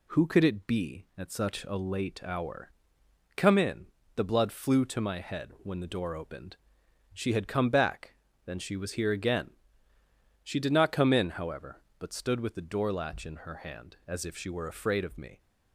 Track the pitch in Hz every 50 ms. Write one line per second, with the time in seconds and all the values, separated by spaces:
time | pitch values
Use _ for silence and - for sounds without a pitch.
0 | _ _ - 151 165 160 - 180 165 156 110 101 - - 117 110 90 69 64 87
1 | - _ _ - 92 - - - 107 101 - - - - 101 95 95 95 95 95
2 | 98 92 - - - 90 90 87 85 73 - - - _ _ _ _ _ _ _
3 | _ _ _ _ _ _ _ - - 202 196 196 175 107 71 58 - - _ _
4 | _ _ _ - 107 90 113 117 113 104 - - - 135 131 131 131 123 - 123
5 | 110 101 92 87 - - 95 82 58 - - - - 98 95 90 90 82 - 92
6 | 90 85 82 160 160 _ - 60 67 92 - _ _ _ _ _ _ _ _ _
7 | _ _ - - - 127 110 110 101 - - 135 127 120 123 139 127 85 - -
8 | - - _ _ _ _ _ _ _ - 90 92 - - 101 95 98 98 - -
9 | 113 107 107 101 98 120 123 104 - - - _ _ _ _ _ _ _ _ _
10 | _ _ _ _ _ _ _ _ _ - - 143 131 139 143 160 160 156 - 143
11 | 135 131 131 123 98 85 - - 87 82 76 67 67 67 67 - _ _ _ _
12 | 90 - - - - 127 123 120 117 113 _ 98 85 80 104 101 104 104 98 90
13 | 80 78 76 - - 85 80 78 - 85 80 - - 80 67 57 62 - - _
14 | _ - 87 87 - 87 - - - 98 85 85 82 80 - - - 113 101 101
15 | 92 82 - - 71 58 - _ _ _ _ _ _ _